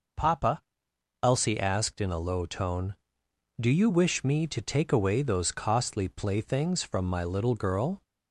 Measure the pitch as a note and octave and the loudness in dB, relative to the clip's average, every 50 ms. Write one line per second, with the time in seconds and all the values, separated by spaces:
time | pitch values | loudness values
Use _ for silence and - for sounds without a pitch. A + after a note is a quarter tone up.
0 | _ _ _ - - D#3 E3 - - A2+ D3 - _ _ _ _ _ _ _ _ | _ _ _ 0 0 0 2 2 2 0 0 0 _ _ _ _ _ _ _ _
1 | _ _ _ _ - B2 B2+ - - A#2 G#2+ - G2 G2 F#2+ G#2 A2 - - - | _ _ _ _ 4 4 4 4 2 0 0 0 0 0 0 0 0 -2 -4 -4
2 | G#2 F#2+ F2 E2 E2+ F2 F#2 F2+ F2 E2 - - G2+ F2+ F2+ F2+ F#2 F#2+ G2 _ | -2 -2 -2 -2 -2 -2 -2 -2 -2 -4 -4 -4 -2 -2 -2 -2 -4 -4 -6 _
3 | _ _ _ _ _ _ _ _ _ _ _ - A2+ A#2+ C#3 E3+ G#3+ A#3 F3+ E3+ | _ _ _ _ _ _ _ _ _ _ _ -2 0 2 4 4 4 4 4 4
4 | F3+ E3 - - - C3 C#3+ D3+ E3 D3+ - A#2 - - - C#3 E3 - D3+ A#2 | 2 2 0 0 0 0 0 0 -2 -2 -4 -6 -6 -2 -2 -2 2 2 2 2
5 | F#2+ F#2+ G2+ B2+ D3 C3 G2 F2+ F2 - - - - A2 G#2+ B2 B2 - - G#2+ | 4 2 2 2 0 0 0 0 0 -2 -4 -4 -2 0 0 0 0 -2 -4 -4
6 | F#2+ F2+ _ - - G2+ G2 G#2+ - - C3 C3+ D3+ F3+ F3+ E3 - - - G2 | -4 -4 _ -4 -4 -2 -2 -2 -2 -2 -2 -2 0 -2 -2 -4 -4 -4 -4 -2
7 | F#2 F#2 F2+ F2 F2 F2 F#2 G2 A2 B2 B2 G#2 - F#2+ F#2 F#2+ A#2+ E3+ G3+ G3 | 0 0 -2 -2 -2 -2 -2 0 0 0 0 0 -2 -2 0 0 -2 -2 -4 -6
8 | _ _ _ _ _ _ | _ _ _ _ _ _